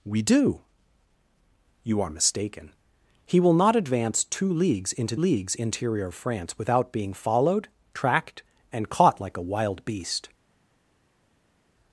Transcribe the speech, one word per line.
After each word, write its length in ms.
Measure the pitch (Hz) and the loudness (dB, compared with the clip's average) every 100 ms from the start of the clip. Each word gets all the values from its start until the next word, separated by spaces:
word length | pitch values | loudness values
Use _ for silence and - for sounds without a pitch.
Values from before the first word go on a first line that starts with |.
"We 200 | 104 107 | -2 -2
do." 380 | 110 269 247 - _ _ _ _ _ _ _ _ _ _ _ _ | 4 4 4 0 _ _ _ _ _ _ _ _ _ _ _ _
"You 180 | 117 104 | -4 -2
are 80 | 90 | -2
mistaken; 640 | 78 - 104 104 - - _ _ _ _ _ | -2 -2 -2 -8 -10 -20 _ _ _ _ _
he 160 | - 180 | 0 4
will 140 | 175 | 6
not 220 | 165 202 | 6 4
advance 480 | 233 151 123 113 - | 2 0 0 0 -2
two 280 | - - 190 | -4 -4 -2
leagues 420 | 165 185 104 92 | 0 0 0 -4
into 220 | - 113 | -4 -4
leagues 420 | 117 185 117 92 - | 0 0 0 -2 -4
interior 500 | 113 - 123 107 92 | -4 -4 -4 -2 -4
of 80 | - | -6
France 420 | 127 110 85 - | -6 -6 -8 -6
without 340 | 113 123 123 | 0 0 0
being 220 | 113 98 | -4 -6
followed, 560 | 95 110 117 147 202 - _ _ | -6 0 2 2 0 -6 _ _
tracked, 500 | - 131 147 - - _ _ _ | -2 0 0 -2 -20 _ _ _
and 200 | 120 107 | -8 -6
caught 320 | - 175 - | 4 4 4
like 160 | 98 92 | -10 -8
a 100 | 87 | -4
wild 380 | 101 107 87 - | -2 -2 -2 -6
beast." 420 | 104 82 - - _ _ _ _ _ _ _ _ _ _ _ _ _ _ _ _ | -8 -6 -10 -10 _ _ _ _ _ _ _ _ _ _ _ _ _ _ _ _